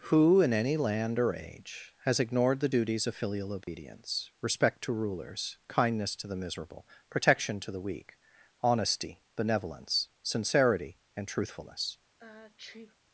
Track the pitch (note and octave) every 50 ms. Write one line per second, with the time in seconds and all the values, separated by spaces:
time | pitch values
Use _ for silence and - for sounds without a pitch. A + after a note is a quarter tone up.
0 | - - D#3+ D#3 D#3 D#3+ F#3 G3 F3 C3 A#2 G#2+ A2+ C3 D3+ D#3 C#3 G#2+ G#2 A2
1 | A2 A2+ A#2 A#2+ B2 A2 F2 E2 E2 E2 D#2+ - - - - - - - _ _
2 | - C3 B2 - B2 A2+ B2 B2 B2 B2+ C3+ C3+ D3 C3+ C#3 B2 A2+ A2 A2+ A2
3 | - A#2+ - - A#2+ G2+ G2+ G2+ G2 G2 G#2 F#2 - F2+ E2 E2 D2+ B1 G#1+ -
4 | - - - - - - _ _ - A2+ - - - A#2 - _ - - A#2+ A2
5 | A2 G#2 F#2+ E2+ C2 - F#2+ - - - - _ _ - - - B2 A#2 A#2 A2
6 | G2+ F#2+ - - - G2+ G2 F#2 F#2 F2 - - D#2+ - - - - _ - -
7 | _ _ - A2+ - - - - - - G#2+ G2+ - - F#2+ F#2 F#2 G2+ F2 A#1+
8 | - - - _ _ _ _ _ _ _ _ _ - A#2+ A#2+ A#2 G2+ - - -
9 | - D#2+ E2+ _ _ _ _ - A2 A2 A2 G#2+ G2 E2+ D2 B1 A#1+ - G#2 -
10 | - - _ _ _ - - A#2+ G#2 - - D3 C3+ B2 G#2+ F2 E2 C#2 - _
11 | _ _ _ G#2 G2+ - - - G2 - - - - - - - - - - _
12 | _ _ _ _ A3+ A3 G#3+ A3 A3 G#3+ G#3+ _ - - - A3+ A3+ G#3 _ _
13 | _ _